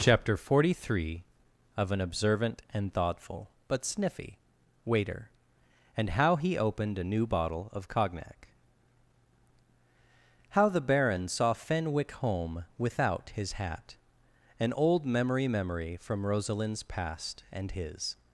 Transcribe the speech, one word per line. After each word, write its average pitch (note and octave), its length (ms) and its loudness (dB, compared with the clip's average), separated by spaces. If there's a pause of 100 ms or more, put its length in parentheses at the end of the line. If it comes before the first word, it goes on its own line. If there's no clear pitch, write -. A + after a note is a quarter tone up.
CHAPTER A2+ 320 6
forty D3+ 460 2
three E2+ 440 -4 (520)
OF G2+ 140 0
AN G2 100 0
OBSERVANT G#2+ 640 0 (100)
AND G2+ 180 -2
THOUGHTFUL, F2 600 -4 (160)
BUT C3 180 -2
SNIFFY, - 540 -4 (440)
WAITER; G#2+ 460 0 (680)
AND A2 140 0
HOW D3 280 4
HE E3+ 200 0
OPENED G#2+ 400 0
A F#2 60 -2
NEW G#2+ 240 0
BOTTLE E2+ 440 0
OF G2+ 160 -8
COGNAC. F#2 600 -4 (2000)
HOW G#3 200 6
THE F3+ 120 2
BARON B2+ 460 2
SAW A#2 260 2
FENWICK D#3 600 -2
HOME, E2+ 520 -2 (140)
WITHOUT A#2+ 560 0
HIS G2+ 160 -4
HAT. - 420 -8 (680)
AN A#2 140 0
OLD D#3+ 340 2
MEMORY B2+ 440 2
MEMORY F2 480 -2
FROM G2+ 280 -4
ROSALIND'S G#2 580 -2
PAST - 680 -8
AND F#2+ 200 -6
HIS. - 440 -8 (180)